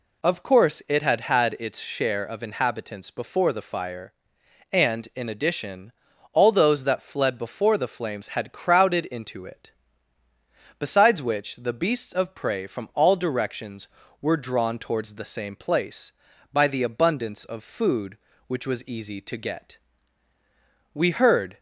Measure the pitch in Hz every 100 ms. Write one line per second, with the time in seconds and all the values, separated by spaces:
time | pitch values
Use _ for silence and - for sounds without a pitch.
0 | _ _ 170 180 - 262 165 - - 147
1 | 151 117 - 131 117 107 113 - - -
2 | 120 101 95 113 110 - 127 113 - 101
3 | - - 120 185 175 107 - 98 90 90
4 | 92 _ _ _ _ _ _ 190 135 113
5 | 110 - 120 107 151 - 104 92 101 _
6 | _ _ _ 156 208 196 151 147 135 127
7 | - 139 135 120 117 - 208 208 123 -
8 | 113 104 - 120 117 - - 175 190 175
9 | 127 120 110 98 92 - - _ _ _
10 | _ _ _ _ _ _ - _ 143 202
11 | 226 185 120 104 101 - 123 117 190 240
12 | - 185 185 - 123 98 95 - 110 -
13 | 160 196 175 127 104 - 107 101 - _
14 | _ _ 147 160 131 127 113 117 - 113
15 | 107 104 104 - 101 98 - 160 98 -
16 | - _ _ _ _ 143 147 135 120 113
17 | 165 147 113 104 - 113 - - 220 120
18 | 98 107 _ _ _ 127 135 123 123 113
19 | 104 101 - 117 107 85 _ - _ _
20 | _ _ _ _ _ _ _ _ _ 143
21 | 175 - 247 135 95 -